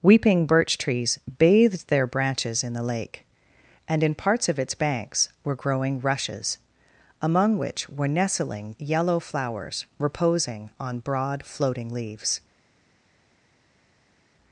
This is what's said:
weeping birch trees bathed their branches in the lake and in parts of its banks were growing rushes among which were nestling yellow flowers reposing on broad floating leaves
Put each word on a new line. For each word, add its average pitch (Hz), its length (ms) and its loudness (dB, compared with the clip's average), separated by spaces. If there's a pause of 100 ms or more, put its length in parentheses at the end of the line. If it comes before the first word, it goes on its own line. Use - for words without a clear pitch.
weeping 190 440 6
birch 160 320 2
trees 123 400 -4 (180)
bathed 196 520 6
their 135 180 2
branches 127 560 -2
in 120 100 -6
the 117 80 -4
lake 120 420 -6 (640)
and 160 140 2
in 156 140 2
parts 214 340 0
of 147 80 -2
its 135 160 -4
banks 139 560 -2 (140)
were 143 100 -2
growing 135 480 -2
rushes 135 560 -4 (640)
among 185 380 2
which - 280 -6
were 143 200 -4
nestling 139 720 -2
yellow 165 400 0
flowers 120 680 -6 (140)
reposing 147 720 -2 (100)
on 123 200 -6
broad 139 440 -4
floating 127 480 -4
leaves 110 480 -6 (2000)